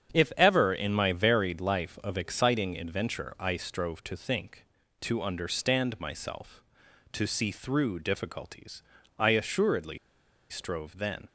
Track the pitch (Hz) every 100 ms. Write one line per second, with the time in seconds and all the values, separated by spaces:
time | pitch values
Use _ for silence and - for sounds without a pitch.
0 | _ 165 147 - 185 185 98 92 101 104
1 | 98 87 107 117 95 85 92 95 80 -
2 | 101 92 87 - 123 117 95 82 82 90
3 | 113 - 69 - 92 87 - - 87 80
4 | - 92 - 117 104 - _ _ _ _
5 | - 113 98 87 85 - - 131 127 107
6 | 76 71 - - - - _ _ - _
7 | _ - 104 - 107 - - 143 131 87
8 | 82 98 85 - - - - - _ -
9 | _ - 107 110 - - 214 110 78 78
10 | _ _ _ _ _ - - 85 76 85
11 | 104 - -